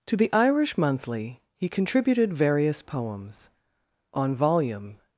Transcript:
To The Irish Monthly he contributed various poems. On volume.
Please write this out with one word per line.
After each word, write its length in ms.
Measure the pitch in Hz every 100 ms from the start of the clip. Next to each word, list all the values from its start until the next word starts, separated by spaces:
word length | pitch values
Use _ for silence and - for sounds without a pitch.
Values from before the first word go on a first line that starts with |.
| -
To 100 | 208
The 160 | 220
Irish 440 | 214 247 294 294 -
Monthly 640 | 151 135 - 117 110 123 _
he 140 | _ 180
contributed 640 | - 190 262 262 240 220
various 480 | 151 147 147 151 147
poems. 680 | - 143 117 101 101 - - _ _ _ _ _ _
On 200 | 135 135
volume. 640 | 127 147 170 131 104 101 104 _